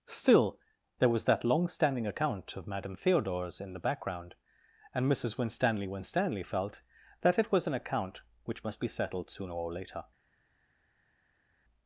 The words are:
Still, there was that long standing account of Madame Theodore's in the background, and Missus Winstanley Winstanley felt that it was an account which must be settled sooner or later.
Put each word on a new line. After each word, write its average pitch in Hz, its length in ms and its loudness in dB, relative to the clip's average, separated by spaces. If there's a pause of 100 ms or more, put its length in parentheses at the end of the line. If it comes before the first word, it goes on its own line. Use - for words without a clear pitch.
Still, 135 520 4 (380)
there 120 160 4
was 113 120 0
that 113 180 4
long 151 240 4
standing 131 400 0
account 104 500 -4
of 90 80 -8
Madame 98 300 -6
Theodore's 92 680 0
in 98 140 -8
the 87 100 -10
background, 90 500 -4 (600)
and 131 120 0
Missus 131 300 2
Winstanley 110 520 0
Winstanley 98 560 -2
felt 101 360 -4 (400)
that 180 180 4
it 214 140 0
was 180 160 4
an 151 60 0
account 110 480 -4 (240)
which - 180 -6
must 107 160 -4
be 120 80 -2
settled 92 420 -4
sooner 92 220 -6
or 85 220 -4
later. 87 320 -8 (1800)